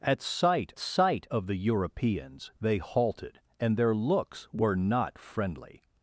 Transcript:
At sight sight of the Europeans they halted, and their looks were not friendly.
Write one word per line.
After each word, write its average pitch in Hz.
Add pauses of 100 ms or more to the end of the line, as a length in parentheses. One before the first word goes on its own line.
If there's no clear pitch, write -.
At 139
sight -
sight 185
of 101
the 101
Europeans 92
they 110
halted, 107 (200)
and 110
their 113
looks -
were 107
not 98
friendly. - (200)